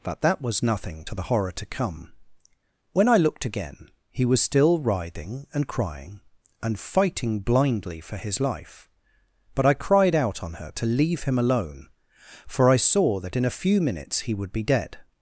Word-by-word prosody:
But - - -7
that - - +2
was 115 -5 -2
nothing 95 -8 -3
to 110 - -10
the 95 - -6
horror 100 -4 0
to - - -8
come. - - -7 0.8
When 200 +6 +4
I 235 - +7
looked 155 -6 +1
again, 115 - -8 0.2
he 125 - -1
was 125 -1 +4
still 155 +4 +4
writhing 105 - -5
and 145 -1 -1
crying, 95 - -6 0.4
and 110 -2 -3
fighting 140 - 0
blindly 110 - 0
for 90 +6 -10
his 100 +2 -3
life, 135 -3 -5 0.6
but 135 - +1
I 140 - +7
cried 190 +3 +4
out 125 -11 0
on 85 -2 -9
her 75 -3 -12
to 115 - -5
leave 145 +7 +1
him 130 -2 0
alone, 115 - -1 0.6
for 130 -1 +4
I 130 - +7
saw 120 - +4
that 90 +6 -10
in 125 0 +1
a - - +2
few 195 +5 +1
minutes 90 - -2
he 115 - -4
would 100 -2 -7
be 110 0 -4
dead. - - 0
120 Hz, 185 wpm, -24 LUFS, 95-140 Hz, 0.8 s, I